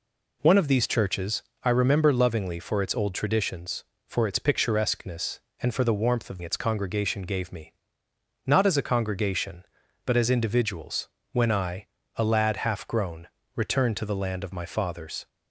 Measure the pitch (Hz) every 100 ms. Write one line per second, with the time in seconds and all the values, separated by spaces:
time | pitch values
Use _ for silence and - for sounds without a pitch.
0 | _ _ _ _ 156 202 147 131 - -
1 | 101 - 95 - _ _ 123 123 127 147
2 | 151 127 123 110 92 85 - 104 98 -
3 | 104 90 104 110 - 87 87 - _ _
4 | _ - 110 - - - - 107 107 -
5 | 95 85 - - _ _ 123 - 117 104
6 | 117 120 - 92 85 - 113 110 98 104
7 | 101 104 90 95 90 85 78 _ _ _
8 | _ _ _ _ - 151 196 143 - 120
9 | 110 98 104 95 - 87 _ _ _ _
10 | - 120 117 123 110 117 117 85 76 -
11 | - _ _ 123 117 101 90 92 - _
12 | _ - 110 110 107 107 117 104 - 113
13 | 92 82 85 _ _ - 107 - 123 104
14 | 104 98 95 92 90 90 85 - 92 85
15 | 80 - - _ _